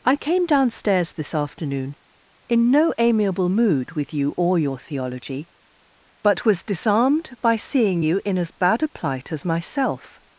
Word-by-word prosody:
I 260 +3 +4
came 350 +5 0
downstairs 225 - +2
this 155 0 -6
afternoon 140 -2 -4 0.5
in 235 0 +4
no 305 +4 +5
amiable 210 -6 +2
mood 190 - +1
with 150 -2 -5
you 145 0 0
or 180 +1 +2
your 140 -5 -1
theology, 135 +1 -7 0.8
but 205 -1 +3
was 210 -6 +2
disarmed 245 - +1
by 230 -1 +3
seeing 215 - +1
you 165 +5 +1
in 195 -2 -1
as 170 -2 -2
bad 190 +8 +1
a 310 - +2
plight 135 - -6
as 155 -4 -6
myself. 170 - -3
185 Hz, 155 wpm, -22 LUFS, 155-235 Hz, 0.8 s, no